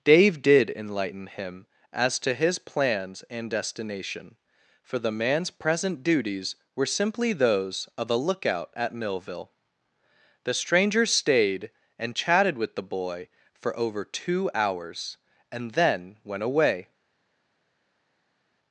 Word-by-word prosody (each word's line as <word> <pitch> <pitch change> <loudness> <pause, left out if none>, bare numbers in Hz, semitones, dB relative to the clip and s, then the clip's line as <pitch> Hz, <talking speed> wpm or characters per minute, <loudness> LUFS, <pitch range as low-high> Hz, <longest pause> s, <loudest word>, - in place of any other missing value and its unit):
Dave 160 +2 +8
did 140 +1 +7
enlighten 100 -2 -6
him 95 0 -11 0.3
as 125 +1 +2
to 130 - 0
his 165 +7 +1
plans 95 -10 -2
and 115 -2 -8
destination, 105 -2 -5 0.5
for 130 - -4
the 115 -2 -2
man's 135 +11 0
present 165 -1 -1
duties 100 - 0 0.2
were 135 - +1
simply 220 - 0
those 95 - +1
of 115 -1 -5
a 120 - +3
lookout 180 +10 -1
at 120 0 -3
Millville. 100 -6 -7 0.9
The 125 - -1
stranger 205 - +4
stayed 95 - +3 0.3
and 115 +1 -5
chatted 175 - +4
with 110 - -4
the - - -5
boy 90 -1 -6 0.3
for - - -5
over 110 -3 -3
two 180 - -2
hours, 95 -6 -2 0.3
and 120 -2 -8
then 95 - +2
went 100 0 -7
away. 130 -6 +2
120 Hz, 125 wpm, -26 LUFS, 100-160 Hz, 0.9 s, Dave